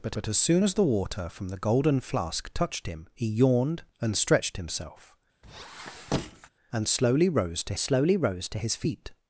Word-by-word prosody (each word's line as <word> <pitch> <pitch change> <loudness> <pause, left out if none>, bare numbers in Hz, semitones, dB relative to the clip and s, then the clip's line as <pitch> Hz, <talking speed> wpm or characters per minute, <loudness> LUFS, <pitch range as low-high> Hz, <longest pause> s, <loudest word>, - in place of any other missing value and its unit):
But 110 - -7
but 105 0 -6
as 105 - +2
soon 175 +4 +5
as 205 -3 +2
the 205 - +4
water 100 - -1
from 95 +3 -11
the 95 +1 -9
golden 130 - +2
flask - - -4
touched - - -3
him 80 +1 -11
he 115 - -4
yawned 125 +7 +2 0.2
and 110 -3 -2
stretched - - +3
himself, 85 -3 -9 1.6
and 110 -1 -2
slowly 130 +8 +4
rose 90 - -1
to 100 - -7
slowly 140 +8 +3
rose 90 - -2
to - - -7
his 110 -1 -1
feet. - - -6
115 Hz, 175 wpm, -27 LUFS, 95-135 Hz, 1.6 s, soon